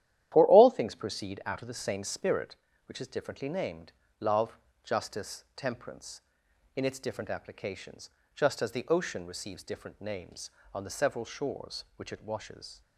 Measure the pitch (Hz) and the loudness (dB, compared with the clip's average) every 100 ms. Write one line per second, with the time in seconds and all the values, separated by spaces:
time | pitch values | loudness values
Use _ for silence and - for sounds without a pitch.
0 | _ _ _ 156 - 190 247 - 113 - | _ _ _ 6 12 12 12 8 -4 -4
1 | 104 - 98 95 - 95 117 120 - 98 | -8 -6 -8 -8 -6 -8 -8 -6 -4 -4
2 | 98 - 190 104 - - _ _ - - | -6 -4 0 0 -2 -12 _ _ -16 -12
3 | 131 104 - 95 135 185 127 82 85 _ | -8 -8 -8 -8 -6 -4 -4 -6 -16 _
4 | _ _ 107 107 113 - _ _ - 110 | _ _ 2 2 2 -4 _ _ -2 -2
5 | - 107 - - _ - 131 120 - - | -2 -8 -10 -14 _ -6 -6 -6 -12 -16
6 | - - _ _ _ _ _ - 135 131 | -16 -18 _ _ _ _ _ -2 -2 -2
7 | 123 - 107 92 - - 104 92 - - | -6 -6 -8 -8 -10 -8 -8 -8 -12 -16
8 | - _ _ - 143 - 117 127 - 170 | -20 _ _ 2 2 2 -2 -4 0 0
9 | 175 101 87 90 104 82 - 101 92 - | 0 -8 -8 -10 -10 -12 -10 -10 -10 -10
10 | 104 98 85 - - _ - 104 98 - | -8 -8 -10 -16 -16 _ -12 -10 -8 0
11 | 139 120 110 - 143 101 - - - - | 0 0 -10 -6 -6 -6 -10 -14 -14 -14
12 | 101 101 104 107 - - - - _ | -12 -12 -8 -8 -8 -16 -18 -20 _